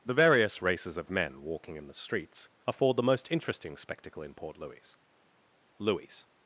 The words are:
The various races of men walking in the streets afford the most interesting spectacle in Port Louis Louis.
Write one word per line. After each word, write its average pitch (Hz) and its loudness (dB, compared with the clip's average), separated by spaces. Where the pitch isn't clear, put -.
The 123 -4
various 131 6
races 90 0
of 85 -6
men 73 0
walking 80 -8
in 73 -12
the 69 -16
streets - -6
afford 127 2
the 123 2
most 127 2
interesting 110 -4
spectacle - -12
in 71 -12
Port 78 -12
Louis - -14
Louis. 101 -2